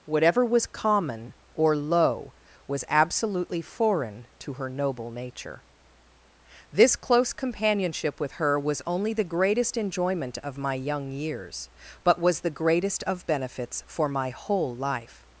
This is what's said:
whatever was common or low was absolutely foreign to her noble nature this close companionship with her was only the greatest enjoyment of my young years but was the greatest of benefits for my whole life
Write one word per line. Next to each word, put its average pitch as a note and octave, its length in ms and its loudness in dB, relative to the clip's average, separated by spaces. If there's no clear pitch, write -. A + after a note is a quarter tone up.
whatever D#3+ 400 4
was A#3 200 4
common D3 680 0
or D#3 220 4
low D3 580 2
was C#3 200 -4
absolutely F3 720 2
foreign C3+ 640 -2
to C#3+ 140 -8
her C3 160 -6
noble B2+ 420 -2
nature A#2+ 520 -10
this G#3+ 240 6
close B3 380 2
companionship G#3 840 -2
with C#3+ 140 -4
her D3 260 0
was C#3+ 260 -2
only G3 280 -2
the G3+ 100 0
greatest F#3+ 540 0
enjoyment F3+ 640 -2
of C#3 180 -8
my C#3 180 -2
young C#3 360 -4
years C3+ 580 -8
but F3 160 4
was E3+ 220 2
the F3 80 0
greatest E3 540 0
of F#3 220 -4
benefits C3 600 -4
for D3+ 220 0
my C3+ 220 -2
whole D3+ 440 -2
life B2+ 500 -6